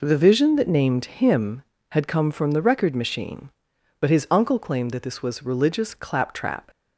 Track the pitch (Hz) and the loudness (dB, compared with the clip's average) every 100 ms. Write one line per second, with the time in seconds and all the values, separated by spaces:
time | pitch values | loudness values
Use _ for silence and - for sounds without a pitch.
0 | 147 151 175 226 294 294 - 160 135 123 | 0 4 6 6 2 2 2 2 2 0
1 | - - 254 143 104 123 _ _ _ 156 | -4 0 2 2 0 -8 _ _ _ -4
2 | 147 165 151 - 147 147 202 262 170 127 | -2 -2 -2 -2 -2 2 2 2 0 -2
3 | 117 - - - 139 _ _ _ _ _ | -4 -6 -10 -12 -18 _ _ _ _ _
4 | 143 160 - 185 226 254 - 131 120 123 | 2 2 2 0 2 -2 -2 -4 -4 -6
5 | 127 - 123 117 127 127 151 190 220 - | -8 -6 -8 -6 -6 0 0 0 -6 -8
6 | - 139 - - - - _ _ _ | -6 -4 -4 -4 -8 -8 _ _ _